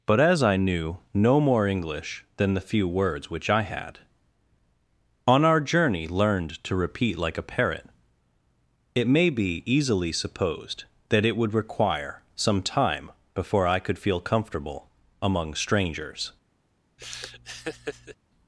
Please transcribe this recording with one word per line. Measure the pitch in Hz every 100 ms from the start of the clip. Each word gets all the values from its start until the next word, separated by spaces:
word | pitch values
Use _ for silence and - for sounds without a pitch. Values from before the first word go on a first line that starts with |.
But | - 110
as | 160 180
I | 117 95
knew | 95 87 80 90 _
no | 101 110 143
more | 143 120 101
English | 98 80 76 - - _ -
than | 98
the | 98 -
few | 110 92
words | 92 95 73 -
which | 82 -
I | 107
had | 98 - - - _ _ _ _ _ _ _ _ _ _ _ _ -
on | 135
our | 160 160
journey | 139 165 160 90 80
learned | 90 104 98 80 -
to | -
repeat | 92 85 - 120 85
like | 82 80
a |
parrot, | - - 110 78 - _ _ _ _ _ _ _ _ _ _
it | 123 120
may | 143 175
be | 117 95 85
easily | - 139 135 98 85
supposed | 80 - - 90 73 - - - _ _
that | 107
it | 110 107
would | 113
require | 110 104 - 101 76 71 - _
some | - - 98
time | - - 113 71 - - _
before | - 87 104 90
I | 92
could | - 92
feel | 101 87
comfortable | - 113 107 80 73 69 - _ _ _
among | 101 92 80
strangers. | 76 - 104 90 76 76 - - _ _ _ _ _ _ _ - - - - - - 165 - - - - - _ _